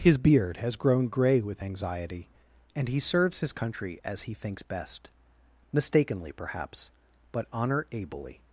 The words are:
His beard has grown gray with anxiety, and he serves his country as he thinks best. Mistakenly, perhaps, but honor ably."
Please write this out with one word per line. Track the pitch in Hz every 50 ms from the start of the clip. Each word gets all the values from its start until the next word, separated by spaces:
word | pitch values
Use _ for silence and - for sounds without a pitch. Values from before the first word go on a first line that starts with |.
His | - 175 156
beard | 131 135 151 151 127 98 90 -
has | - 117 120 -
grown | - - 135 127 131 127 117
gray | - 131 127 131 135 123
with | 104 104 98 -
anxiety, | 98 98 95 92 98 90 90 87 87 82 90 87 87 _ _ _ _ _ _ _ _ _
and | _ 151 131
he | 120 127 143
serves | 139 - - 175 180 185 175 -
his | 165 143
country | - - 113 113 117 - 104 92 85 - -
as | - 101 92
he | - -
thinks | 110 - - 104 98 -
best. | - _ 95 90 78 - - - - - _ _ _ _ _ _ _ _ _ _ _ _
Mistakenly, | - 147 - - - 156 139 - 113 92 85 73
perhaps, | - - 85 - - 90 71 - - - - - _ _ _ _ _ _ _ _
but | - 120 110 _
honor | - 117 117 127 139 147 156 _
ably." | - 113 95 73 - 71 69 65 - _ _ _